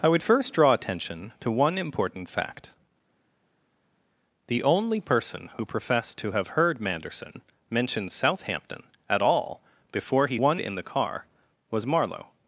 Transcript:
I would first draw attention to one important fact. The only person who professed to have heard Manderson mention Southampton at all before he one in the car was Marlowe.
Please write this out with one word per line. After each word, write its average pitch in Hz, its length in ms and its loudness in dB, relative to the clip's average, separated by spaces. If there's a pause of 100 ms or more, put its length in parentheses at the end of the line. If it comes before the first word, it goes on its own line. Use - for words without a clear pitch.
I 165 40 6
would 165 160 4
first 247 300 2
draw 143 200 8
attention 87 680 -4
to 120 100 0
one 143 260 2
important 104 500 -4
fact. - 460 -6 (1700)
The 120 160 0
only 208 380 2
person 113 560 -2
who 113 80 -4
professed - 540 -2
to 104 120 -4
have 101 280 -2
heard 160 200 2
Manderson 85 640 -6 (280)
mention 113 400 0
Southampton - 760 -2 (260)
at 101 120 2
all 139 400 2 (300)
before 135 360 2
he 127 120 -2
one 139 260 2
in 101 160 -4
the - 120 -8
car - 380 -4 (420)
was 110 160 -2
Marlowe. 120 440 -2 (180)